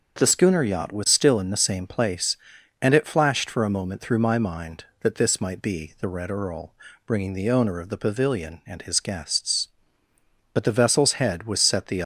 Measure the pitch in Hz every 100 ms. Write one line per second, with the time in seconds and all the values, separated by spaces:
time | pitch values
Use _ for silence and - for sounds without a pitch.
0 | _ - 131 - 180 185 120 90 - 104
1 | 98 - 147 117 92 101 - 92 92 -
2 | 110 90 - - - - _ _ 131 151
3 | - 165 147 123 - 127 107 98 92 95
4 | - 113 113 113 104 82 82 85 - _
5 | 113 - 117 - 92 92 110 87 78 _
6 | 101 90 90 101 95 82 80 _ - -
7 | - 110 95 95 104 127 113 87 92 104
8 | 117 104 139 113 80 82 - 87 - -
9 | - 92 71 - - - - _ _ _
10 | _ _ _ _ _ 123 120 110 120 -
11 | 143 - 123 85 113 98 - 101 - 95